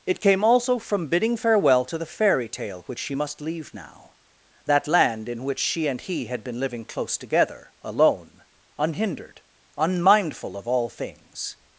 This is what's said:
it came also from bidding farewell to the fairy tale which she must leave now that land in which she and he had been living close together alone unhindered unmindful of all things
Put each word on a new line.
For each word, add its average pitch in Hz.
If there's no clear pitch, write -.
it -
came 196
also 240
from 180
bidding 208
farewell 160
to 165
the 160
fairy 147
tale 98
which 123
she -
must 143
leave 160
now -
that 143
land 120
in 120
which 135
she -
and 127
he 156
had 117
been 120
living 120
close -
together 143
alone 110
unhindered 160
unmindful 175
of 98
all 120
things -